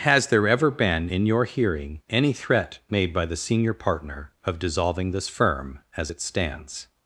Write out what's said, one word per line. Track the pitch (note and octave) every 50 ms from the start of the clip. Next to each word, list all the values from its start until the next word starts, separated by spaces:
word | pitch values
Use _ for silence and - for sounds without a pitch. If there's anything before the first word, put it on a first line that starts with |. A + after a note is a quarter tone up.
"Has | - D3+ C#3+ C#3 -
there | - A#2+ G#2+ G#2
ever | G#2 A#2 C3 D#3 D3
been | C3+ - A#2 F#2+ E2 E2 E2+ E2+
in | F2+ F#2 G#2
your | G#2+ A2 A#2+ B2
hearing | - - C3+ A#2+ G2 E2 D2 C#2+ D2 D#2 D#2+ _
any | - A2 A#2+ C#3+ D3
threat | A#2+ - - - C3 A2 F2+ - - - _ _
made | G#2 G2+ F#2 E2+
by | D#2+ F#2 E2+
the | E2 E2+
senior | - - - A#2 A2+ A2+ A2+ G#2+
partner | - - G2+ E2+ D#2 D2+ D2 C#2+ C#2+ D2 - _ _ -
of | G2 E2+
dissolving | E2 F#2 F2 D#2 F#2 F2 F2 E2+ F#2 F#2 F#2+
this | F2+ F#2+ -
firm | - - - B2 G2 C#2+ C2+ C#2 C2+ C2+ - _ _ -
as | - D#2+
it | - E2+ -
stands?" | - - - G2+ F2 D2+ - D#2 D2+ - - - - _ _ _ _